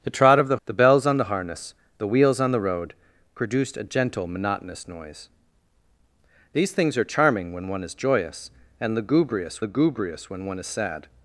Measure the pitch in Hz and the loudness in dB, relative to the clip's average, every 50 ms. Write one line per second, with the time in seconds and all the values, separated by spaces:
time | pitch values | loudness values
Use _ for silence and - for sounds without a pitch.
0 | _ 123 - - 135 131 139 143 143 135 135 113 _ - 104 95 123 131 139 139 | _ -8 2 6 8 8 8 8 6 2 0 -2 _ -8 2 6 8 8 8 6
1 | 131 147 139 139 117 98 101 95 90 85 85 - - - - _ _ _ _ _ | 4 2 0 0 0 -2 -2 -4 -4 -6 -10 -12 -14 -18 -20 _ _ _ _ _
2 | 107 101 110 131 143 139 131 135 135 127 127 117 98 95 90 87 85 78 - _ | -4 0 4 4 6 4 4 2 0 0 0 0 0 -2 -2 -4 -6 -10 -14 _
3 | _ _ _ _ _ _ _ - 120 104 117 131 135 131 - - 107 95 - 135 | _ _ _ _ _ _ _ -6 -4 -2 0 0 -2 -2 -6 -10 -10 -4 -2 -2
4 | 127 123 - 104 90 87 87 92 98 101 101 - - 90 87 - - - 87 82 | -2 0 -2 -6 -6 -6 -6 -4 -2 -4 -4 -4 -6 -14 -14 -14 -14 -14 -14 -14
5 | 80 76 73 - - _ _ _ _ _ _ _ _ _ _ _ _ _ _ _ | -14 -16 -16 -18 -20 _ _ _ _ _ _ _ _ _ _ _ _ _ _ _
6 | _ _ _ _ _ _ _ _ _ _ _ 143 190 190 - - 170 151 - 120 | _ _ _ _ _ _ _ _ _ _ _ -2 -2 0 0 0 0 2 2 0
7 | 107 - - - 151 151 120 98 90 87 87 90 92 95 98 95 92 82 - - | -2 0 2 4 4 4 4 0 -4 -6 -8 -8 -6 -6 -6 -6 -6 -10 -8 -4
8 | - 135 135 110 87 78 - - - - _ - - _ _ _ 117 113 113 113 | 0 0 2 0 0 -4 -10 -16 -18 -20 _ -20 -20 _ _ _ -4 -4 -2 -4
9 | 107 98 135 165 170 127 113 98 87 78 - - 113 107 92 131 151 170 131 113 | -2 2 2 2 2 0 -2 -6 -6 -8 -8 -8 -8 -6 0 0 0 0 0 -2
10 | 101 87 78 78 - - 98 92 95 98 95 92 87 - - 113 107 92 78 76 | -6 -6 -6 -12 -14 -14 -12 -8 -8 -8 -8 -8 -10 -8 -6 -6 -6 -6 -6 -10
11 | - _ _ _ | -14 _ _ _